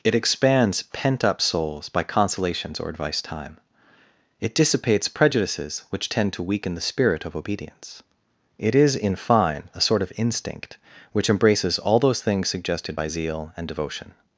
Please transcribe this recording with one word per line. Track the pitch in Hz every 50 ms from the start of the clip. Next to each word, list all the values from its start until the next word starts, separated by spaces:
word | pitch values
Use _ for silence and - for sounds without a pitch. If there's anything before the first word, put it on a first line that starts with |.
| _
It | 110 107
expands | 117 - - - - - 131 135 131 120 101 95 - - _ -
pent | - - 135 135 127 -
up | 104 95 -
souls | - - - 85 80 76 73 76 - -
by | - 90 85
consolations | - - 113 104 95 - - 92 87 85 - - 82 85 82
or | 82 82
advice; | 80 - 76 76 76 -
time | - - - 78 73 73 80 - _ _ _ _ _ _ _ _ _ _ _ _ _ _ _ _
it | 110 110 -
dissipates | - 156 - - 127 - 123 107 101 -
prejudices | - _ - 156 151 - 120 98 87 - - 73 76 - - - _
which | - - - -
tend | - 117 107 98 -
to | -
weaken | 87 90 101 101 - 95 87
the | 87
spirit | - - - - 131 110 82 78 -
of | 85 78
obedience; | 78 78 - 101 - - - _ _ - - - - _ _ _ _ _ _ _ _ _ _ _
it | - - 110 113
is, | 139 147 143 135
in | 135 110 101 92
fine, | - - - 120 110 92 80 76 73 - - -
a | 90
sort | - - 110 101
of | 95 80 -
instinct | - 113 117 110 - - - 73 73 - - - _ _ _ - - - _
which | _ 107 - -
embraces | 107 95 113 107 107 - - 90 -
all | - - 104 107 120
those | 139 135 120 -
things | - 110 101 95 95
suggested | - - 92 90 - 87 85 - -
by | 80 78 78
zeal | 78 78 85 80 80 80 80 78 80 _
and | - 82 -
devotion. | 78 80 76 69 - - - - - _ _ _ _